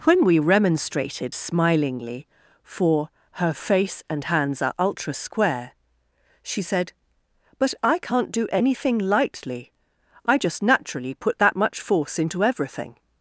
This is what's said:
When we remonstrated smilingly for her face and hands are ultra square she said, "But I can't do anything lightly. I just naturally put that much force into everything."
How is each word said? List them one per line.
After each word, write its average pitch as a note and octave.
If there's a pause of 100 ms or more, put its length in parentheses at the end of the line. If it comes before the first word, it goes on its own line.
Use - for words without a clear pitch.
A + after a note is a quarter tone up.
When E4+
we E3+
remonstrated D#3
smilingly C#3+ (340)
for D#3 (240)
her E3+
face F#3+
and D3
hands C#3+
are C3
ultra F3+
square C3 (680)
she -
said, F3+ (640)
"But C4+ (100)
I C#4+
can't -
do A3+
anything A#3+
lightly. F#3+ (540)
I C#3+
just E3
naturally C3+
put -
that -
much -
force E3
into E3+
everything." C#3+ (240)